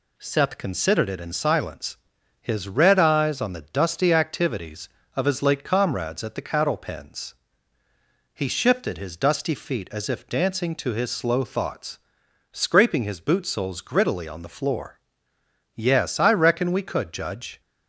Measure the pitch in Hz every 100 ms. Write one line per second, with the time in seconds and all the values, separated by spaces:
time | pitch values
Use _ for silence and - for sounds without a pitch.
0 | _ _ - - 143 - 98 90 - 202
1 | 101 90 85 85 120 160 90 76 - -
2 | _ _ _ _ - 107 95 101 180 190
3 | 160 156 151 139 107 87 78 135 165 -
4 | 180 160 156 - 170 113 82 78 - _
5 | _ - 131 135 139 143 - 190 190 104
6 | 80 - 110 - - 151 151 107 - 73
7 | 73 - - _ _ _ _ _ _ _
8 | _ _ _ _ 135 - 240 247 - 85
9 | 98 85 139 151 - 143 - 127 92 110
10 | - 120 _ 127 185 185 170 165 131 107
11 | 123 - 120 123 123 - 85 - - -
12 | _ _ _ _ _ - - 175 233 147
13 | 104 90 - 190 180 - 95 85 - 143
14 | 196 92 80 80 85 - 135 113 - _
15 | _ _ _ _ _ _ _ - 113 135
16 | 87 - 180 208 160 165 180 180 190 151
17 | 92 - 82 107 - - _ _